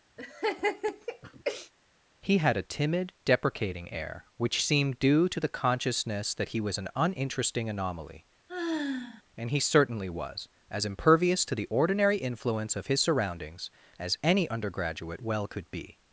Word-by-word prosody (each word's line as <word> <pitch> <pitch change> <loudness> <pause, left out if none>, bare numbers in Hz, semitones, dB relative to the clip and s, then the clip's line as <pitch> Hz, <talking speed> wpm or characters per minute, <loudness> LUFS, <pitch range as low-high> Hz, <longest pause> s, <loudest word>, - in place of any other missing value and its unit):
He 200 0 +4
had 155 -5 +3
a - - -1
timid, 175 +5 -2
deprecating 110 -10 +1
air, - - -8
which 120 0 +1
seemed 140 -4 +2
due 150 +6 +6
to 175 - -4
the 155 - 0
consciousness 125 -5 0
that - - -3
he 115 - -2
was 105 -3 -2
an 95 -2 -6
uninteresting 135 -7 0
anomaly, 90 -6 -6 1.1
and 115 +2 -6
he 145 - +2
certainly 120 - +4
was 85 0 -7 0.2
as 105 +1 -2
impervious 160 - +5
to - - -3
the - - -4
ordinary 200 +4 +3
influence 115 - -2
of - - -7
his 135 0 +3
surroundings 90 - 0 0.3
as 90 +2 0
any 175 +1 +4
undergraduate 90 -4 -5
well 110 -3 -2
could - - -10
be. - - -10
120 Hz, 140 wpm, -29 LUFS, 100-150 Hz, 1.1 s, due